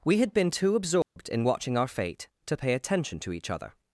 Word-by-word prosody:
We 175 Hz, +6 st, +5 dB
had 235 Hz, -3 st, +3 dB
been 195 Hz, -5 st, +4 dB
too 190 Hz, +4 st, +2 dB
absorbed 180 Hz, -6 st, 0 dB
in 115 Hz, 0 st, 0 dB
watching 125 Hz, 0 st, +1 dB
our 125 Hz, +2 st, +3 dB
fate 90 Hz, -8 st, -5 dB, 0.2 s
to 155 Hz, -, -1 dB
pay 130 Hz, -3 st, 0 dB
attention 135 Hz, -, -1 dB
to 90 Hz, +2 st, -6 dB
each 85 Hz, -, -8 dB
other. -, -, -6 dB
150 Hz, 230 wpm, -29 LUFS, 120-190 Hz, 0.2 s, We